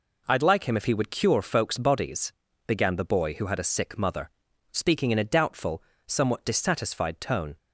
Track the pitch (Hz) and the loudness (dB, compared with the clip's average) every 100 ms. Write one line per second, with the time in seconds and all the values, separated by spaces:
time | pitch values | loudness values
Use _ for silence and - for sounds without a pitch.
0 | _ _ - 127 156 196 - 110 - 107 | _ _ -2 2 4 4 2 0 2 0
1 | 107 - 202 123 - 120 110 - 127 139 | 0 0 4 2 2 0 0 0 2 2
2 | 73 65 - _ _ _ - 107 98 87 | -2 -6 -10 _ _ _ -4 0 2 0
3 | 90 98 78 73 95 95 87 - - - | 0 0 0 -4 -4 -4 -2 -4 -4 -2
4 | 95 76 69 _ _ _ _ - - 160 | -2 -2 -10 _ _ _ _ -2 0 2
5 | 131 107 104 160 156 - 87 80 _ _ | 2 0 2 2 0 -2 -6 -6 _ _
6 | - - 135 117 - 110 - 165 - - | -8 0 0 0 -2 -2 -2 -2 -4 -4
7 | 82 82 - 117 78 73 _ | -4 -4 -4 -4 -4 -10 _